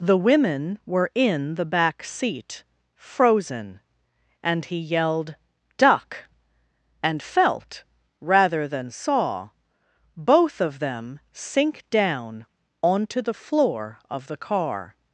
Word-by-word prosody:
The 190 Hz, +1 st, +5 dB
women 195 Hz, -, +2 dB
were 180 Hz, 0 st, 0 dB
in 165 Hz, -, +1 dB
the 175 Hz, -1 st, -2 dB
back 165 Hz, -2 st, +1 dB
seat, 250 Hz, -, -6 dB, 0.3 s
frozen, 140 Hz, -, +1 dB, 0.6 s
and 170 Hz, -1 st, -1 dB
he 175 Hz, +1 st, -6 dB
yelled: 160 Hz, -1 st, -2 dB, 0.4 s
"Duck!" -, -, +4 dB, 0.8 s
and 155 Hz, -2 st, -1 dB
felt, 370 Hz, 0 st, 0 dB, 0.4 s
rather 185 Hz, -5 st, +4 dB
than 135 Hz, -4 st, -7 dB
saw, 225 Hz, -, -2 dB, 0.7 s
both 290 Hz, -, +4 dB
of 150 Hz, -6 st, -2 dB
them 130 Hz, -1 st, -7 dB
sink 295 Hz, +2 st, -1 dB
down 130 Hz, -, -1 dB, 0.4 s
onto 200 Hz, +8 st, +1 dB
the 230 Hz, -2 st, -3 dB
floor 115 Hz, -, -1 dB
of 135 Hz, 0 st, -8 dB
the 155 Hz, -2 st, -9 dB
car. 155 Hz, -, -4 dB
165 Hz, 110 wpm, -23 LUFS, 140-215 Hz, 0.8 s, The